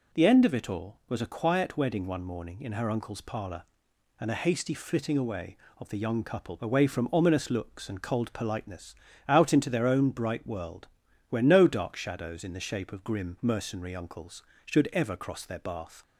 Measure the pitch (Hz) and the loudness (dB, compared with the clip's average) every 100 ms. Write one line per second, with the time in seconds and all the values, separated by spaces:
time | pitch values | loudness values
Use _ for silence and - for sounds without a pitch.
0 | _ - 170 254 240 123 - 87 90 - | _ 4 8 8 6 2 -2 -6 -6 -16
1 | _ 120 117 - 165 180 185 - 135 110 | _ -4 -4 -2 0 2 -2 -2 -2 -2
2 | 92 90 90 87 85 92 120 104 117 110 | -4 -6 -6 -8 -10 -10 -8 -4 -2 -2
3 | - 101 - 117 95 85 - _ _ _ | -6 -12 -8 -8 -8 -10 -14 _ _ _
4 | _ _ 110 110 170 175 - 156 - 156 | _ _ -6 -2 -2 -2 -6 -8 -4 -4
5 | 143 143 120 98 87 - - _ 107 104 | 0 -2 0 -4 -8 -14 -20 _ -10 -4
6 | 110 113 110 - - 87 113 131 139 - | -2 -2 -4 -8 -8 -8 0 2 2 2
7 | 120 175 170 147 - 117 - - - 98 | 0 4 4 4 0 -4 -4 -14 -10 -10
8 | - 123 117 - 113 110 - 87 - - | -4 -2 -2 -6 -4 -4 -8 -16 -18 -20
9 | - - - 143 160 147 139 117 123 135 | -20 -16 4 6 8 6 4 2 4 4
10 | 135 127 113 117 - 104 85 87 - _ | 4 2 -2 -2 -6 -6 -8 -12 -20 _
11 | _ _ _ 113 131 185 175 113 87 - | _ _ _ 2 6 8 8 4 -6 -8
12 | - 90 85 85 95 90 - 107 92 98 | -10 -8 -8 -8 -10 -8 -6 -6 -6 -10
13 | - 107 90 90 120 107 - 95 90 90 | -4 -4 -4 -2 0 0 -4 -8 -8 -8
14 | 87 - 85 - _ _ - 156 139 185 | -10 -14 -16 -18 _ _ 0 2 2 -2
15 | 110 90 - - - 87 - 85 82 - | -4 -6 -8 -10 -10 -8 -6 -8 -10 -18
16 | _ | _